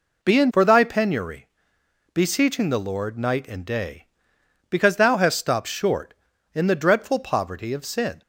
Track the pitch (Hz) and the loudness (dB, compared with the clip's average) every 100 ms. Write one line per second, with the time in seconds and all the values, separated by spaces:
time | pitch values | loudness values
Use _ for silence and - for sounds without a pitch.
0 | _ _ - 240 277 190 190 226 233 214 | _ _ 2 4 4 4 6 6 4 0
1 | 214 135 87 78 _ _ _ _ _ _ | 0 -2 -4 -12 _ _ _ _ _ _
2 | _ - 180 - 277 269 185 120 98 98 | _ -2 -2 0 0 0 -2 -2 -2 -6
3 | 104 113 120 131 135 98 90 117 87 71 | -6 -4 -4 -4 -6 -12 -6 -6 -6 -10
4 | _ _ _ _ _ _ _ 175 208 180 | _ _ _ _ _ _ _ 2 2 4
5 | 220 240 180 - - 117 - - 202 95 | 2 4 2 0 -2 -2 -4 -4 -2 -2
6 | - _ _ _ _ 156 185 170 160 214 | -6 _ _ _ _ -4 -2 2 2 2
7 | - 262 - 117 90 90 113 139 - - | 0 -6 -2 -4 -2 -8 -8 -8 -8 -6
8 | 226 - | -6 -6